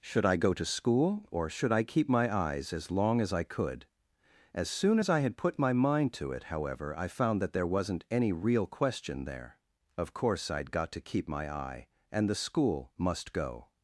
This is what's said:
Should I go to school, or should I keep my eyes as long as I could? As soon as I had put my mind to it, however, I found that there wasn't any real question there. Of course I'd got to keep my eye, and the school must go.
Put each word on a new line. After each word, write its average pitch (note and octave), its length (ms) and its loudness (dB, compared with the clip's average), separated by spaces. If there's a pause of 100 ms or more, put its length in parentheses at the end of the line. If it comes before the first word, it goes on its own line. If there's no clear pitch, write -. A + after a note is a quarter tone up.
Should - 240 0
I F#2 100 6
go F#2 180 4
to E2+ 120 -2
school, D#3+ 640 2
or E2 180 -2
should - 220 0
I A2 120 4
keep D3+ 260 0
my A#2+ 240 4
eyes D#2 400 -2
as D#2 180 -6
long G#2+ 300 4
as F#2+ 100 0
I E2+ 120 0
could? C2+ 420 -4 (680)
As - 160 -2
soon A3 300 2
as G3+ 120 2
I D#3+ 100 4
had B2+ 180 0
put - 220 0
my C3 140 4
mind C#3 400 4
to C2+ 180 -6
it, B1+ 120 -6
however, D2 540 -4
I F2+ 100 -4
found A2 340 0
that F2+ 120 -2
there F2+ 140 0
wasn't F#2 420 -2
any A#2 220 2
real G2+ 340 2
question D2 600 -4
there. B1 340 -12 (380)
Of F2 160 -4
course - 360 0
I'd D2 220 -4
got E2+ 220 -2
to - 80 -8
keep - 260 -4
my D2 240 -4
eye, C2 360 -8 (240)
and G#2+ 160 2
the G#2 80 2
school F#2 600 0
must F2+ 360 -2
go. B1 360 -6 (140)